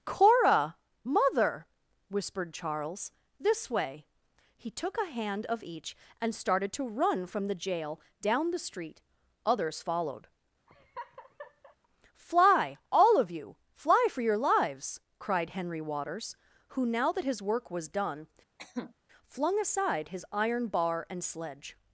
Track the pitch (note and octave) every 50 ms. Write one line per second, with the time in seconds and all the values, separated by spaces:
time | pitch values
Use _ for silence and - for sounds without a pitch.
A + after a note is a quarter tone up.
0 | _ - - - F#4+ G#4+ A#4+ B4+ A4 C#4 G3+ D#3 C#3+ D#3 - _ _ _ _ _
1 | _ B3 C#4+ G4 C5+ C5+ F#4 C4 G#3 E3 A#2 D3 E3 _ _ _ _ _ _ _
2 | _ _ F#3+ G3+ F#3+ - _ G3 F3 E3 D#3 - - D#3+ D3+ D3+ D3 D#3 F3+ G#3
3 | - - _ _ _ _ _ _ C4+ G4+ A4 - - - B3 G3+ D#3 C3+ C3+ D#3
4 | - _ _ _ _ _ _ _ _ _ _ _ - A#3 _ - - F#4+ - A#4
5 | G#4 E4+ C4+ A#3 A3 G#3 G3 G3+ G#3 - A#3 A3+ - - E3+ D#3+ - - - _
6 | - - - _ A#3 A3+ A3 - - A3 F#3 F#3+ G3 G3+ - - C4+ A#3+ G#3 A#3
7 | D#4+ G4+ E4+ F#3+ F3+ F3 - G#3 G3 G3+ G3+ F3 - G3 F3+ E3+ D#3 D3+ D#3 -
8 | _ _ _ _ - G3+ A3+ C4+ E4 F4 F4 F4 - - - F#3 E3+ D#3 - -
9 | _ _ _ _ _ _ _ _ _ G#3+ B3 G#3 E3+ C3+ - - - E3+ E3 F3
10 | E3+ D3 B2 A2+ - _ _ _ _ _ _ _ _ _ - _ _ _ _ A#4
11 | C5+ _ _ B4 - - _ _ C#5+ - _ _ _ - _ _ _ _ _ _
12 | _ _ _ _ - - E4 F4 F4+ G4+ F#4+ D4 E3+ C#3 C#3+ - _ _ - D4
13 | F#4+ A#4 - D4 A3 E3 F3 D#3 C3 G2+ - _ _ _ _ _ - D4 F4+ A4+
14 | B4 G4 - C4+ A#3 A3+ G#3 G#3 B3 D#4+ G#4+ G#4 A#3 D#3 C#3 C3 - - - -
15 | _ _ _ _ - - G3 F3 E3+ E3 - F#3+ F3+ F3 E3+ D#3+ D#3 D3+ D3 D3
16 | C#3+ C#3+ E3 G#3+ - - - _ _ _ _ _ _ _ - C4+ B3+ A#3 A3+ A#3
17 | B3+ D#4 F4+ C#4+ C4+ C4+ B3+ G3 G3+ G3 A3 A#3+ A#3+ - F3 F3 D#3+ D3+ - G3+
18 | G3+ F3 C#3+ D3+ D#3 _ _ _ _ _ _ _ - - _ A#3+ F#3 - _ _
19 | _ _ _ _ _ _ - - C#4 E4+ G4 G#4+ G4 - - G4 G4 F4 F#3 D#3
20 | D#3 - F#3 F3+ - _ - G#3 G#3+ A3+ A#3 B3 A#3+ G#3 F3+ F3+ E3+ E3+ E3 E3
21 | - _ F#3+ F3+ E3 - - D#3+ E3 D#3 C3+ C#3 - - - _ _ _